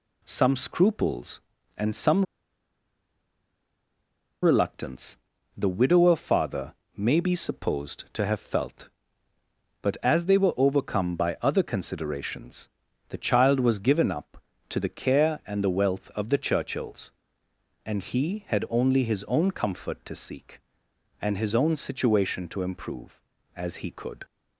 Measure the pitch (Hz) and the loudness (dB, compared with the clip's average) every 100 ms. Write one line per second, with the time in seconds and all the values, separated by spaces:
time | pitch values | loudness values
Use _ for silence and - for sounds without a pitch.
0 | _ _ - - 131 135 - - 202 214 | _ _ -8 2 2 2 -2 2 2 4
1 | 85 62 60 - _ _ _ - 107 104 | -2 -2 -8 -12 _ _ _ -4 -2 2
2 | - 180 196 _ _ _ _ _ _ _ | 2 2 0 _ _ _ _ _ _ _
3 | _ _ _ _ _ _ _ _ _ _ | _ _ _ _ _ _ _ _ _ _
4 | _ _ _ _ 175 123 87 - 71 64 | _ _ _ _ 4 4 2 -2 -10 -8
5 | - - _ _ _ - 98 92 127 175 | -12 -14 _ _ _ -2 -2 2 4 6
6 | 175 165 - 95 76 69 67 _ _ - | 6 4 2 0 0 -4 -8 _ _ -2
7 | 107 156 170 175 - - - 73 71 - | 2 2 2 0 -2 -2 -2 -2 -4 -10
8 | - - 101 107 - 95 65 - - _ | -10 -4 -2 -2 -2 -2 -2 -10 -20 _
9 | _ _ _ _ _ _ _ _ 101 - | _ _ _ _ _ _ _ _ -2 0
10 | 123 165 170 196 185 - 139 139 - 104 | 2 2 4 2 2 4 2 2 0 -2
11 | 90 87 85 - 127 170 - 101 - 82 | 0 0 -2 0 0 0 -2 -4 -4 -4
12 | 76 71 69 - 58 - - _ _ _ | -4 -4 -6 -10 -10 -12 -12 _ _ _
13 | _ - - 123 131 135 123 104 110 151 | _ -8 2 4 6 4 2 2 2 2
14 | 117 76 - - _ _ _ 98 90 - | 2 -2 -8 -20 _ _ _ -4 -4 -2
15 | - 139 156 156 - 101 98 90 101 95 | 0 4 2 0 -6 -2 0 2 0 0
16 | - - 104 135 - 87 80 78 64 - | -6 -8 -2 -2 0 -2 -2 -6 -8 -12
17 | - _ _ _ _ _ _ _ - 101 | -18 _ _ _ _ _ _ _ -6 -6
18 | - 123 156 208 - 107 104 117 131 131 | -2 -2 -2 -4 -2 -2 0 2 2 2
19 | 113 104 - 127 190 - 104 90 - 78 | 0 -2 0 0 0 0 -4 -4 -8 -8
20 | - 80 - 69 - - _ _ _ _ | -8 -4 -4 -6 -16 -20 _ _ _ _
21 | _ _ 104 101 107 113 156 160 - 131 | _ _ -4 -2 0 2 2 0 -4 0
22 | 123 107 95 - 87 98 92 90 - 65 | 2 4 2 -4 -6 -4 -4 -6 -8 -10
23 | 53 _ _ _ _ - 90 - 87 - | -12 _ _ _ _ -8 -6 -4 -6 -8
24 | - 60 - _ _ | -12 -10 -18 _ _